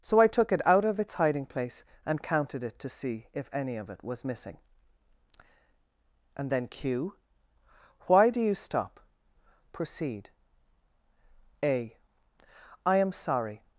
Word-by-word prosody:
So 220 - +5
I 225 - +11
took 225 -1 +2
it 185 - +2
out 185 +3 +7
of 215 -1 0
its 210 - -2
hiding 150 -5 +2
place 125 -2 -5 0.2
and 155 -1 -2
counted 145 -4 -1
it 120 0 -8
to 135 - -6
see 120 -3 -3
if 140 - -7
any 135 -3 -3
of 105 -3 -9
it 100 - -14
was 125 +1 -7
missing. 125 -4 -5 1.8
And 140 -1 -6
then 130 -3 0
Q. 135 +10 -4 0.9
Why 200 +6 +9
do 245 0 -3
you 215 -3 +2
stop? - - -3 0.7
Proceed. 150 - -5 1.3
A. 125 -6 0 0.9
I 190 +1 +6
am 195 -1 +3
sorry 115 -10 -1
140 Hz, 140 wpm, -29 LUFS, 125-185 Hz, 1.8 s, I